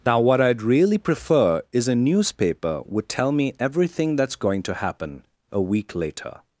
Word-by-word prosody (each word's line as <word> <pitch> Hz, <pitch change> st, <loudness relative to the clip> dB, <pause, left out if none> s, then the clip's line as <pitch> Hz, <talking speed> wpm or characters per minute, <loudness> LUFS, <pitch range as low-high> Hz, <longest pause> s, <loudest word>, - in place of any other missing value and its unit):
Now, 120 Hz, -2 st, +3 dB
what 130 Hz, +3 st, +4 dB
I'd 120 Hz, -4 st, +2 dB
really 180 Hz, -, +4 dB
prefer 160 Hz, -, +2 dB
is 125 Hz, 0 st, 0 dB
a 125 Hz, -, +2 dB
newspaper 120 Hz, -, 0 dB
would 110 Hz, +1 st, -5 dB
tell 130 Hz, +2 st, -1 dB
me 140 Hz, -2 st, 0 dB
everything 160 Hz, +3 st, 0 dB
that's 135 Hz, -1 st, -1 dB
going 95 Hz, -5 st, -2 dB
to -, -, -4 dB
happen 70 Hz, -5 st, -7 dB, 0.3 s
a 100 Hz, -, -1 dB
week 105 Hz, +2 st, -2 dB
later." 80 Hz, -3 st, -7 dB
125 Hz, 175 wpm, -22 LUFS, 100-145 Hz, 0.3 s, what